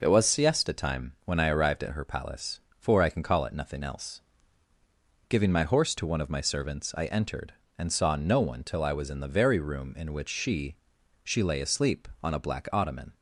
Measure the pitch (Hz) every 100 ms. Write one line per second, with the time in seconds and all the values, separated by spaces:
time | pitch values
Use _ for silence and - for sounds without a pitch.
0 | 78 104 110 - 151 156 - 76 69 65
1 | 64 - - 85 80 76 76 73 - 71
2 | 71 65 - 67 - - _ _ - 104
3 | 82 - 78 87 62 73 71 69 71 -
4 | - - _ _ _ _ _ _ _ _
5 | _ _ _ 113 101 87 76 135 156 -
6 | 78 80 71 71 - 73 69 71 - 82
7 | 82 107 107 - - - _ - 85 -
8 | 82 73 80 131 85 60 - 82 73 73
9 | 69 69 69 78 127 101 73 69 67 -
10 | 80 73 71 - - 85 69 - _ _
11 | _ _ - 120 92 71 69 - 143 76
12 | - - 82 76 71 65 - 104 85 65
13 | - _